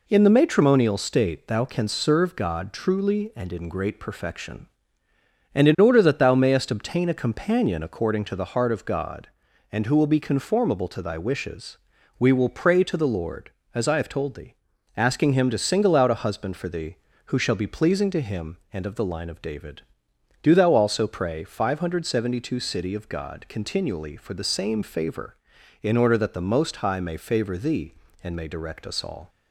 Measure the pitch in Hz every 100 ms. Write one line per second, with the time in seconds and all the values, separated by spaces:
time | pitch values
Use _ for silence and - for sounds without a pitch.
0 | _ 202 202 226 339 - 143 139 117 101
1 | - 139 98 78 - 113 127 - 107 -
2 | - 156 180 - 90 85 90 - - 190
3 | 202 208 214 123 92 87 85 92 98 -
4 | - - 85 - - 58 - _ _ _
5 | _ _ _ _ _ - 147 156 220 247
6 | 170 143 131 131 131 135 - 110 - 175
7 | 175 160 127 - - 233 170 82 80 -
8 | 113 107 104 92 90 127 123 110 - 85
9 | 73 73 - _ _ _ _ 107 110 151
10 | 151 151 - 139 - 220 220 92 90 -
11 | 85 82 98 139 - - - - _ _
12 | _ _ 127 131 123 - 175 180 185 165
13 | 151 101 82 71 - _ _ 120 120 156
14 | - 139 143 113 - _ _ _ _ -
15 | 120 - 147 131 127 110 - 185 208 156
16 | 127 113 107 101 98 92 90 82 80 -
17 | _ _ - 131 - 104 101 - 160 190
18 | 202 175 110 92 80 82 _ 101 95 104
19 | 98 82 85 80 80 76 76 71 _ _
20 | _ _ _ _ 147 175 175 131 104 -
21 | 107 - 87 80 - - 117 151 175 175
22 | 165 123 120 123 - 123 - 95 90 104
23 | - 76 71 73 - - 104 196 170 85
24 | 78 73 - 92 104 - 202 220 196 -
25 | 160 - 53 _ _ _ - _ 107 117
26 | 120 117 104 90 90 123 160 - 101 95
27 | 90 80 - 113 101 90 139 131 78 _
28 | _ _ 87 85 78 82 80 78 - -
29 | 80 78 82 _ _